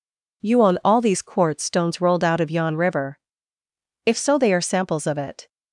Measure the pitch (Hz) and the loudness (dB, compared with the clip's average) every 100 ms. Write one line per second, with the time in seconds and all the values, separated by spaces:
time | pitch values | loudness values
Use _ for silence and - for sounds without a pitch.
0 | _ _ _ _ 202 247 208 180 - 233 | _ _ _ _ 0 4 4 4 2 2
1 | 233 185 - - 135 151 - 185 170 - | 2 0 -2 0 0 0 -4 -2 -2 0
2 | 180 175 170 165 151 165 160 156 180 165 | 0 2 0 0 -2 -2 -2 -2 -2 -2
3 | 139 143 _ _ _ _ _ _ _ _ | -6 -10 _ _ _ _ _ _ _ _
4 | - 233 - 285 240 180 - 185 185 156 | -2 -2 0 2 2 0 0 -4 -2 -4
5 | 160 147 139 - - _ _ | -4 -6 -8 -14 -20 _ _